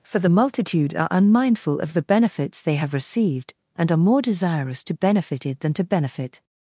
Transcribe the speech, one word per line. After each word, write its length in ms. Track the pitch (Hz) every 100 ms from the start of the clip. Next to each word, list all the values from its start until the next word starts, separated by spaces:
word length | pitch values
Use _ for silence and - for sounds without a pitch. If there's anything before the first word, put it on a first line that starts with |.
For 160 | _ 202
the 100 | 175
multitude 680 | 180 262 - 196 165 143
are 140 | - 160
unmindful 680 | 180 202 233 262 226 - 143
of 120 | 151
the 80 | 165
benefits 600 | - 208 226 - 143 -
they 160 | - 147
have 160 | 147
received, 600 | 143 - 233 208 131 - _ _ -
and 140 | 165
are 60 | 160
more 240 | 180 269
desirous 600 | 254 185 180 160 131 127
to 80 | -
benefited 680 | 170 190 208 - 135 143 135
than 140 | 156
to 100 | 151
benefit. 560 | 180 180 139 - 127 - _ _